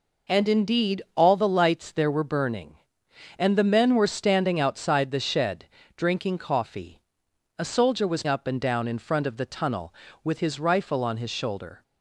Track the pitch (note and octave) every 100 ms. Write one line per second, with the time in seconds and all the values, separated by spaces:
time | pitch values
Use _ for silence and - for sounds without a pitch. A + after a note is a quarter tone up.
0 | _ _ - F#3+ G#3 G#3+ G3 A#3+ G#3 G3
1 | - - E3+ G3 G#3 F#3 E3+ E3+ - -
2 | D3+ D3 D3 D3 C3 A2 D2+ D2+ _ _
3 | _ - - - G3 G3+ G3+ G#3 B3 A#3+
4 | G#3 - G#3 F#3+ F#3 F3 C#3 - - C#3+
5 | C3+ C3+ - D#3 A2+ F2 - _ _ -
6 | E3+ F3+ G3 F3+ - C3+ A2+ G#2 E2+ -
7 | _ _ _ _ _ - E3+ - B3 A3+
8 | G3 E3 D3+ C#3 - C3 B2+ A#2+ A#2 A#2
9 | - D#3 C#3 A#2 B2+ - D3+ G#2 E2+ -
10 | - - D#3 D#3+ E3 C#3 E3 F#3 - C#3
11 | A#2+ A2+ A#2 - B2 G2 F2+ - _ _